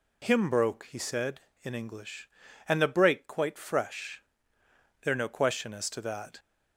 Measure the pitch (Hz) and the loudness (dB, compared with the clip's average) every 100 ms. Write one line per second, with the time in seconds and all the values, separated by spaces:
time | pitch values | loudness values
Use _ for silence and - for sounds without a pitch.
0 | _ _ - 240 180 120 113 - - 123 | _ _ 2 2 4 4 4 0 -14 -10
1 | - 120 127 139 _ _ 131 120 113 107 | -6 -2 -4 -6 _ _ -10 -8 -10 -12
2 | 104 - - _ - - - 160 151 175 | -14 -16 -18 _ -20 -20 -2 2 2 6
3 | 185 139 - - 151 - - 151 107 - | 6 6 -4 -2 -2 -4 -2 -2 -2 -8
4 | - - _ _ _ _ _ _ _ _ | -12 -14 _ _ _ _ _ _ _ _
5 | 147 131 113 - 131 - 117 104 - - | -2 0 -2 2 0 2 -8 -8 -8 -6
6 | 110 104 104 - _ _ _ | -8 -8 -12 -18 _ _ _